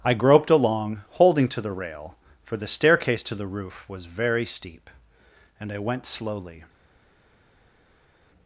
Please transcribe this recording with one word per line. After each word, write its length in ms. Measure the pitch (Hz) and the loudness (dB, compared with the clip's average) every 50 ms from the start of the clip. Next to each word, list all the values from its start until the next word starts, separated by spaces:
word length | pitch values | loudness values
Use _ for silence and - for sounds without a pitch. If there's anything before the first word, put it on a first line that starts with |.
| - | 2
I 120 | 123 123 | 0 0
groped 340 | 104 117 131 143 151 151 - | 4 6 8 8 8 8 6
along, 520 | 160 151 123 110 110 110 107 107 110 107 - _ | 4 4 4 2 0 -2 -4 -6 -8 -10 -14 _
holding 360 | - - 175 185 165 151 135 123 | 2 4 4 4 6 4 0 0
to 120 | - 123 | -2 -6
the 120 | 107 110 95 | -6 -6 -8
rail, 420 | 92 92 82 78 76 76 92 - _ _ _ - _ _ | -8 -10 -10 -12 -14 -16 -16 -18 _ _ _ -20 _ _
for 140 | - 113 | -10 -8
the 80 | 104 104 | -8 -6
staircase 560 | 101 - - - 151 170 170 - 135 117 107 | -8 -4 2 4 4 4 4 2 -2 -2 -2
to 140 | - - 113 | -4 -10 -8
the 100 | 101 104 | -8 -8
roof 400 | 95 95 104 98 92 - - - | -8 -8 -10 -10 -10 -14 -18 -16
was 180 | - 98 95 87 | -14 -14 -14 -14
very 420 | 85 85 95 117 120 117 117 117 | -14 -8 -4 -2 -2 -2 -2 -4
steep, 420 | - - - - 90 78 - _ - - - _ _ _ _ _ _ _ _ _ _ _ _ | -6 -10 -14 -14 -16 -18 -20 _ -20 -20 -20 _ _ _ _ _ _ _ _ _ _ _ _
and 120 | 104 104 | -12 -10
I 60 | 101 | -8
went 300 | 104 101 113 123 131 - | -6 -4 -4 -6 -6 -8
slowly. 560 | - - - 113 110 107 101 90 87 82 82 82 _ _ _ _ _ _ _ _ _ _ _ _ _ _ _ _ _ _ _ _ _ _ _ _ _ _ _ _ _ _ _ _ _ _ _ _ | -10 -10 -8 -8 -8 -8 -8 -10 -14 -18 -20 -20 _ _ _ _ _ _ _ _ _ _ _ _ _ _ _ _ _ _ _ _ _ _ _ _ _ _ _ _ _ _ _ _ _ _ _ _